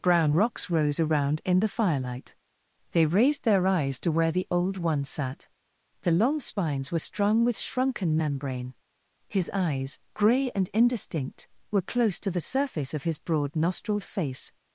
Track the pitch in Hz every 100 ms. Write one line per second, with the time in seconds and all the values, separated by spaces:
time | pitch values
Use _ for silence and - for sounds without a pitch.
0 | 180 175 151 151 233 - - 165 147 143
1 | 156 156 139 151 - 180 214 - 202 139
2 | 127 123 - - _ _ _ _ _ 170
3 | 156 180 262 294 233 196 185 185 139 135
4 | 170 156 165 170 - 175 180 185 170 147
5 | 139 - 131 135 - _ _ _ _ _
6 | 180 165 247 302 - - 160 139 135 165
7 | - - 202 220 233 226 - - 262 -
8 | 175 156 156 139 135 127 127 - _ _
9 | _ _ _ 196 175 196 175 135 135 -
10 | _ - 208 254 269 196 185 220 240 247
11 | - 156 135 - - - _ 202 - 247
12 | 226 - 202 165 - 262 277 - 135 151
13 | 170 156 - 156 143 156 165 - - 208
14 | - - 143 127 - _ _